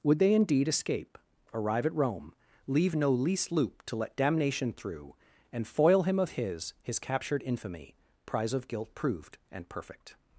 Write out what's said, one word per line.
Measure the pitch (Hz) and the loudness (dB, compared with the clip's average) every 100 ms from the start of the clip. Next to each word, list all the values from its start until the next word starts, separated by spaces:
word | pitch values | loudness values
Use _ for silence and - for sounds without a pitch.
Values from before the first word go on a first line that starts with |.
Would | 147 151 | 4 4
they | 190 | 6
indeed | 220 214 139 143 | 6 4 4 2
escape, | - - 135 - - _ _ _ | 0 -2 -4 -4 -18 _ _ _
arrive | 113 107 113 | -4 0 2
at | 147 | 0
Rome, | 165 131 95 78 _ _ _ - | 2 0 0 -12 _ _ _ 0
Leave | 139 175 | 2 2
no | 156 143 | 2 2
least | 127 143 190 - | 2 2 -2 -2
loop | 170 113 _ | 0 0 _
to | - 113 | -8 -6
let | 110 - | -4 0
damnation | 135 160 143 131 123 | 2 4 0 0 -4
through, | - 104 80 71 - _ _ _ | -4 -8 -8 -12 -18 _ _ _
And | 120 110 | -8 -4
foil | - 156 190 | 4 6 6
him | 175 190 | 4 0
of | 185 | -2
his | - 107 85 - - | -2 -4 -4 -10 -10
his | - 113 | -8 -8
captured | - 131 - 143 | -4 -4 -2 -4
infamy, | 131 120 101 85 69 _ _ _ | -2 -4 -4 -10 -14 _ _ _
Prize | - 117 110 | -6 -4 -2
of | 131 - | -4 -4
guilt | 107 113 | -8 -8
proved | - 147 87 - - _ | -4 -4 -4 -8 -20 _
and | 95 87 | -14 -10
perfect? | - - - - - _ | -12 -12 -18 -20 -20 _